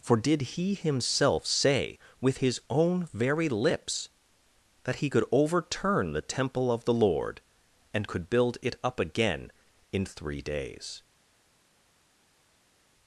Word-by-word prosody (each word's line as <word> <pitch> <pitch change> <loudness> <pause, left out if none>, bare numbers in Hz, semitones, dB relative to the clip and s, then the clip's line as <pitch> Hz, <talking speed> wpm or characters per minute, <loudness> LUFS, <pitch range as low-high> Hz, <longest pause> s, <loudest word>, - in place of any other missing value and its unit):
For 120 - +4
did 145 +7 +2
He 175 +10 -2
Himself 155 - +2
say - - +3 0.2
with 130 +1 +1
His 125 -3 0
own 170 +3 +2
very 145 +9 +1
lips 105 -4 0 0.8
that 125 -1 -2
He 145 +3 -1
could 115 -4 +3
overturn 175 - +2
the 75 - -2
Temple 130 - -1
of 115 0 -2
the 120 - +4
Lord 115 -2 +1 0.5
and 105 -1 -2
could 90 -3 -7
build 120 0 +3
it 125 -2 -2
up 125 0 -2
again 85 - 0 0.4
in 95 -1 -1
three 75 -6 -9
days. 75 - -7
125 Hz, 130 wpm, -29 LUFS, 105-150 Hz, 0.8 s, For